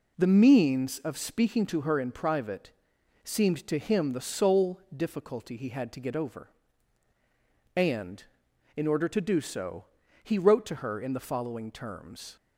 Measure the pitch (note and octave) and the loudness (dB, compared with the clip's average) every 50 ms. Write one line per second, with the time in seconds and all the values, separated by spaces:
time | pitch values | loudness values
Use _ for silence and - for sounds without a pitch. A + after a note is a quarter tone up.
0 | _ _ _ - F3 F3+ F#3+ G3+ A3 C4+ C#4+ A#3+ E3 C#3 C3 C3 C3 C3 - - | _ _ _ 0 4 6 8 8 10 10 10 8 8 4 2 0 -2 -4 -6 -8
1 | - D#3+ C#3+ - - - - - A#3 G#3+ - A#3 G3+ - - D#3+ C3+ D#3 D#3 C#3+ | -8 -8 -8 -6 -12 -8 -2 -2 -2 0 0 -2 -2 -2 -2 -4 -2 0 -2 0
2 | B2+ B2+ A#2+ - - D#3+ D#3 D3 A#2 G#2+ G2 F#2 - - _ _ _ _ _ _ | -2 -4 -6 -4 -2 -2 -2 -2 -2 -6 -8 -8 -10 -20 _ _ _ _ _ _
3 | _ _ _ _ _ - - - G#3+ F#3+ E3+ C3+ - - E3 D3 - - A3 G3 | _ _ _ _ _ -8 0 2 2 2 2 0 -4 -6 -6 -6 -2 0 0 0
4 | D#3 C#3 B2 B2 - - - - G#3+ F#3+ F#3+ G3 F#3+ F3+ F3+ - _ _ - C3+ | 0 -2 -4 -6 -8 -10 -2 2 2 4 4 4 2 0 -4 -12 _ _ -6 -6
5 | E3 D#3+ - D3+ - - C3+ A#2 - - B2 A2+ C3+ B2+ G#2+ C#3 B2 A#2 - C3 | -6 -6 -6 -12 -12 -10 -12 -12 -10 -10 -12 -10 -10 -8 -6 -8 -8 -8 -10 -8
6 | B2 C3 C3 D#3 D#3+ B2 - - - _ _ _ _ _ _ _ _ _ _ _ | -8 -6 -4 -4 -6 -6 -8 -14 -18 _ _ _ _ _ _ _ _ _ _ _
7 | _ _ _ _ _ _ _ _ _ _ _ _ _ _ _ F3+ F#3 E3+ B2 A2 | _ _ _ _ _ _ _ _ _ _ _ _ _ _ _ 0 0 0 0 -4
8 | G2 F2 G2 - - _ _ _ _ _ _ _ _ _ _ - D3+ D3+ D3+ D3+ | -6 -10 -12 -16 -18 _ _ _ _ _ _ _ _ _ _ -4 -2 0 0 0
9 | E3 E3 - G#3+ E3+ G#3+ G3 D#3 - - - A2+ F#2 F2+ F2 - - _ _ _ | 0 -2 -2 -4 -2 0 0 0 -2 -4 -8 -8 -8 -8 -10 -12 -16 _ _ _
10 | _ _ _ _ _ - A3+ G3 E3+ G#3 G#3+ B3 G#3+ - D#3+ C3 - A#2 G#2 G#2 | _ _ _ _ _ -4 -4 4 6 6 6 6 2 -8 -10 -8 -6 -6 -6 -6
11 | A2 C3 C3 B2+ - - C#3+ B2 A#2+ A#2+ A#2 A2+ A2+ A2 - - C3 A2+ F#2+ D#2+ | -6 -6 -6 -6 -6 -6 -6 -4 -4 -6 -8 -8 -10 -10 -12 -12 -12 -12 -12 -12
12 | D#2 D#2+ A#2 - - - - _ _ _ _ | -14 -18 -18 -16 -18 -18 -20 _ _ _ _